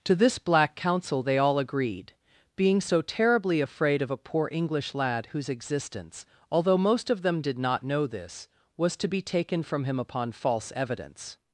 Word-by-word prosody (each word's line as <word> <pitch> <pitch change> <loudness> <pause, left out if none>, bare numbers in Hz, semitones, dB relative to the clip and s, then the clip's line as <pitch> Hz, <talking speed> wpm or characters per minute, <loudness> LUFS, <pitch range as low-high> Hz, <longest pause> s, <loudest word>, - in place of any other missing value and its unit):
To 190 - +5
this 240 +7 +4
black 155 -4 +4
counsel 175 -5 -1
they 135 +1 +1
all 140 +1 +4
agreed, 125 -8 -3 0.4
being 190 +1 +4
so 175 -3 +2
terribly 220 -5 +2
afraid 145 +1 +1
of 140 -1 -2
a 135 - -3
poor 160 -2 -2
English 155 -4 -2
lad 125 -5 -2
whose 145 -3 -6
existence, 120 - -6 0.2
although 180 +4 +4
most 220 +5 +2
of 225 -7 +1
them 175 -4 +1
did 140 -3 -3
not 125 0 -1
know 145 +2 0
this, 85 -9 -11 0.3
was 170 +1 +1
to 205 - -2
be 195 0 -2
taken 175 -1 -1
from 150 -2 -4
him 130 -1 -2
upon 120 -1 -4
false 110 -1 -2
evidence. 120 - -7
145 Hz, 180 wpm, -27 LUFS, 130-175 Hz, 0.4 s, To